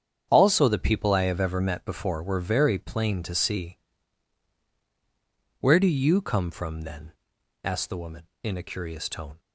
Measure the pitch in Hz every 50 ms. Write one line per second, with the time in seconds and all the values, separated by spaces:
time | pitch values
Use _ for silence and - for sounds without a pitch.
0 | _ _ _ _ _ _ 113 135 185 208 - - 151 120 107 95 - - 110 101
1 | - 104 98 95 92 92 90 90 98 90 90 92 95 92 90 - _ - 90 -
2 | - 98 82 80 85 95 95 92 90 90 107 127 151 135 101 87 _ - - 110
3 | 110 110 101 92 87 - 87 - - - 107 95 85 85 - _ _ _ _ _
4 | _ _ _ _ _ _ _ _ _ _ _ _ _ _ _ _ _ _ _ _
5 | _ _ _ _ _ _ _ _ _ _ _ _ - 123 156 185 196 185 156 135
6 | 131 147 175 202 196 - - 101 87 85 - - 87 82 80 80 80 78 76 76
7 | 76 76 _ _ _ _ _ _ _ _ _ _ - 95 90 - - - 101 87
8 | 85 82 80 80 82 _ _ _ - 110 98 90 85 - - 92 87 82 80 76
9 | - - - - 80 76 78 _ _ _